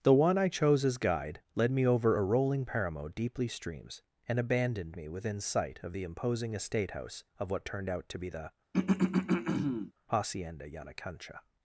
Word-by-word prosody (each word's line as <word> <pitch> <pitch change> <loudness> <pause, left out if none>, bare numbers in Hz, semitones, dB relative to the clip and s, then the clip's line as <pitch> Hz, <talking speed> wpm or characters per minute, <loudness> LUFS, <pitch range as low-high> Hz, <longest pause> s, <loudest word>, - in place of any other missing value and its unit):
The 135 - +10
one 165 +7 +7
I 195 -1 +4
chose 145 -4 +5
as 130 -2 +3
guide 75 - -1
led 115 +3 +3
me 130 -1 +3
over 120 -3 +5
a 105 - +2
rolling 135 +6 +3
paramo 85 -12 -3
deeply 120 +5 -3
streams, 85 - -9 0.3
and 120 +1 +1
abandoned 120 -9 0
me 75 -3 -10
within 100 +4 -5
sight - - -2
of 85 - -9
the 95 - -5
imposing 115 +6 -3
estate 100 - -2
house - - -9 0.2
of - - -4
what - - -3
turned 100 -1 -6
out 90 -1 -4
to - - -8
be 90 +1 -7
the" 80 -3 -9 1.6
Hacienda 80 -6 -2
Yanacancha." - - -12
110 Hz, 170 wpm, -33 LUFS, 85-125 Hz, 1.6 s, The